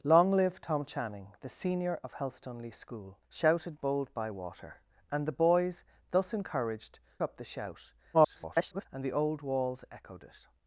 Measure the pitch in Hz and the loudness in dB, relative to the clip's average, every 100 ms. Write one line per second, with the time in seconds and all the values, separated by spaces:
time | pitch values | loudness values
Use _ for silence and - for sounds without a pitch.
0 | 143 165 185 196 185 185 - 147 143 147 | 8 6 8 4 2 -2 -4 -2 -2 -4
1 | 117 104 95 - 135 - 185 180 175 175 | -6 -8 -14 -14 -8 -2 0 0 -2 -4
2 | 127 - 135 - 131 120 117 - - 117 | -6 -6 -6 -6 -10 -8 -8 -10 -8 -10
3 | 98 98 _ - 160 170 175 151 139 143 | -10 -16 _ 2 4 4 -2 -4 0 0
4 | 135 - 110 98 87 - 80 - _ _ | -2 -4 -4 -4 -8 -10 -16 -18 _ _
5 | _ 147 147 131 165 175 180 175 - _ | _ -2 -2 4 4 6 2 -4 -16 _
6 | _ 185 190 214 196 147 117 110 - - | _ 0 2 -4 -2 -2 -2 -4 -10 -16
7 | _ _ 160 - 120 - 101 85 - _ | _ _ -6 -6 -10 -6 -8 -10 -18 _
8 | _ 160 151 - - - - 190 - 135 | _ 6 6 4 -2 -2 -2 -6 -8 -6
9 | 131 123 151 151 143 135 127 127 - 113 | -2 0 0 -2 -2 0 0 -4 -12 -18
10 | - 92 - - - _ | -16 -16 -16 -20 -20 _